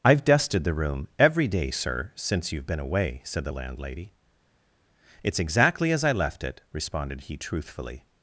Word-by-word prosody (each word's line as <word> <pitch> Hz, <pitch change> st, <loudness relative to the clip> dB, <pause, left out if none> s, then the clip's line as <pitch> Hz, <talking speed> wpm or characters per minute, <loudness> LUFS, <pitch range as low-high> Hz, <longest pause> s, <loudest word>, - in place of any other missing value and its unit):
"I've 140 Hz, +3 st, +7 dB
dusted 145 Hz, 0 st, +5 dB
the 85 Hz, -, 0 dB
room 75 Hz, -2 st, -4 dB
every 155 Hz, +2 st, +7 dB
day, 90 Hz, -, -2 dB
sir, 60 Hz, 0 st, -3 dB
since 85 Hz, -1 st, -2 dB
you've 70 Hz, -4 st, -7 dB
been 80 Hz, -3 st, -4 dB
away," 65 Hz, -1 st, -2 dB
said -, -, -5 dB
the 70 Hz, -, -6 dB
landlady. 65 Hz, -, -10 dB, 1.1 s
"It's -, -, -1 dB
exactly 165 Hz, -, +4 dB
as 160 Hz, -2 st, +1 dB
I 150 Hz, -2 st, +5 dB
left -, -, -2 dB
it," -, -, -7 dB
responded 70 Hz, -3 st, -5 dB
he -, -, -10 dB
truthfully. 60 Hz, +1 st, -8 dB
80 Hz, 170 wpm, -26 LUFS, -, 1.1 s, I've